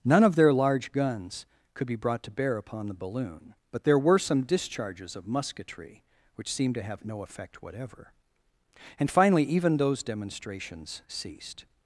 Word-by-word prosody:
None 160 Hz, -, +7 dB
of 210 Hz, -6 st, +6 dB
their 155 Hz, -2 st, +8 dB
large 135 Hz, -1 st, +2 dB
guns 120 Hz, -10 st, -3 dB, 0.3 s
could 135 Hz, -, -5 dB
be 120 Hz, -, -3 dB
brought 120 Hz, +1 st, -3 dB
to -, -, -13 dB
bear 135 Hz, +2 st, -2 dB
upon 105 Hz, 0 st, -10 dB
the 100 Hz, -, -8 dB
balloon, 95 Hz, -2 st, -9 dB, 0.2 s
but -, -, -8 dB
there 145 Hz, -2 st, +6 dB
were 175 Hz, +7 st, +6 dB
some 140 Hz, -8 st, +1 dB
discharges 95 Hz, -, -4 dB
of 100 Hz, -1 st, -14 dB
musketry, 140 Hz, +4 st, -7 dB, 0.3 s
which -, -, -7 dB
seemed 130 Hz, -3 st, -1 dB
to 115 Hz, -, -6 dB
have 105 Hz, 0 st, -10 dB
no 105 Hz, -2 st, -9 dB
effect 90 Hz, -, -15 dB
whatever, 125 Hz, +5 st, -14 dB, 0.9 s
and 145 Hz, 0 st, 0 dB
finally 185 Hz, -4 st, +6 dB
even 165 Hz, +2 st, +2 dB
those 140 Hz, -2 st, +1 dB
demonstrations 100 Hz, -6 st, -10 dB
ceased. -, -, -11 dB
125 Hz, 165 wpm, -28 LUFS, 105-140 Hz, 0.9 s, their